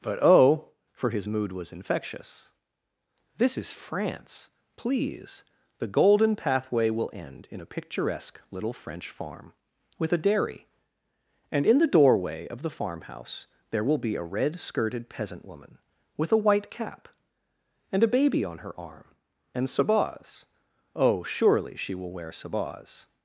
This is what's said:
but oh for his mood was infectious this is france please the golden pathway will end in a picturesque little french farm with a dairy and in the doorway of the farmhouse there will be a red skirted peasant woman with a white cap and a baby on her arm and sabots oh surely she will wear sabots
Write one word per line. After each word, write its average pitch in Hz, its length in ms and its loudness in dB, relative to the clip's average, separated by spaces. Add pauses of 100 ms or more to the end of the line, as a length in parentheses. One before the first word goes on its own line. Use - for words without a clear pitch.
but 104 200 -4
oh 151 500 6 (200)
for 120 200 -2
his 101 180 -4
mood 104 240 -2
was 90 220 -10
infectious - 760 -8 (880)
this 247 200 2
is - 160 -8
france - 760 -8 (280)
please 175 680 -4 (360)
the 107 120 -4
golden 202 440 6
pathway 123 540 0
will 113 220 -2
end 73 400 -12
in 98 80 -10
a - 160 -14
picturesque - 640 -4 (100)
little 98 220 -4
french 85 380 -10
farm - 440 -12 (460)
with 160 140 0
a 175 40 0
dairy 165 500 0 (840)
and 143 140 0
in 240 140 6
the 311 140 2
doorway 92 540 4
of 120 140 -10
the 156 80 -4
farmhouse 85 800 -8 (240)
there 107 120 0
will 143 140 2
be 113 180 -2
a 76 80 -4
red 120 360 -2
skirted 117 500 -4
peasant 98 340 -8
woman 80 340 -18 (380)
with 151 160 0
a 220 120 4
white 202 280 2
cap - 380 -10 (840)
and 202 100 4
a 226 120 2
baby 247 300 2
on 85 140 -8
her 98 200 -12
arm 80 340 -14 (400)
and 127 160 -2
sabots - 760 0 (500)
oh 117 280 4
surely 110 520 2
she - 180 -8
will 92 200 -6
wear 82 180 -8
sabots 82 760 -8 (180)